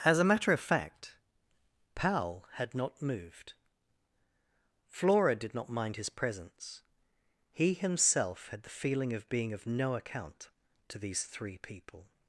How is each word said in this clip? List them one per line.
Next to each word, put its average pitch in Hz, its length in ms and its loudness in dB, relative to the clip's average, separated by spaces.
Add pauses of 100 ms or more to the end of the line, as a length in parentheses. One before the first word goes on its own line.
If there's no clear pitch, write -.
As 160 140 8
a 175 60 6
matter 202 280 4
of 156 80 4
fact - 600 -2 (760)
Powell 95 600 0
had 120 200 -4
not 127 280 -4
moved. 104 520 -6 (1300)
Flora 180 500 4
did 110 180 -8
not 120 140 -4
mind 113 300 -2
his 110 100 -6
presence. - 760 -6 (720)
He 180 220 2
himself 156 760 0
had 107 140 -10
the - 80 -18
feeling 135 420 0
of 107 160 -4
being 113 240 0
of 101 140 -8
no 123 300 0
account - 520 -10 (400)
to - 100 -12
these 98 260 -4
three 98 340 -10
people. 95 520 -18 (200)